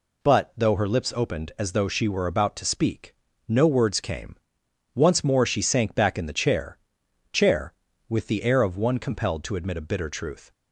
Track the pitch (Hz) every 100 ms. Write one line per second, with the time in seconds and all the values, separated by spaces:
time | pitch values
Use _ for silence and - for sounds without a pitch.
0 | _ _ 143 120 - - 110 98 101 120
1 | - 120 120 82 80 - 98 107 98 -
2 | 110 95 90 92 104 - - - 139 -
3 | - _ _ _ - 117 160 131 113 95
4 | - 67 53 - _ _ _ _ _ 120
5 | 165 180 143 135 120 - - 131 107 -
6 | 101 104 80 - - 95 - - _ _
7 | _ _ _ - 202 82 71 _ _ _
8 | _ 113 - 110 120 131 101 92 113 127
9 | - 113 104 80 - 95 90 85 78 98
10 | 80 - 80 - - _ _